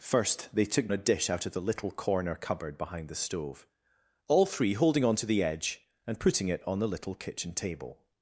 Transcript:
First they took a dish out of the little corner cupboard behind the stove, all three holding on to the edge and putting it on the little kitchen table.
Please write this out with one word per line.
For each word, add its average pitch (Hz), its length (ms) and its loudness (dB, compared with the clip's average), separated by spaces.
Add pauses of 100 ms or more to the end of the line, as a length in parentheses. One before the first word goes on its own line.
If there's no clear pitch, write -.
First - 500 2
they 104 140 4
took 110 260 0
a 101 60 0
dish 98 300 2
out 90 160 -2
of 95 80 -4
the 92 80 -4
little 101 300 -2
corner 90 460 0
cupboard 80 420 -6
behind 80 320 -8
the 78 40 -10
stove, 76 520 -6 (640)
all 180 180 6
three 113 260 0
holding 143 320 4
on 113 120 4
to 113 100 -4
the 104 180 2
edge 80 420 -4 (200)
and 113 140 -6
putting 135 260 2
it 90 180 0
on 95 140 -2
the 110 80 0
little 92 280 -6
kitchen - 380 -10
table. 71 520 -8 (160)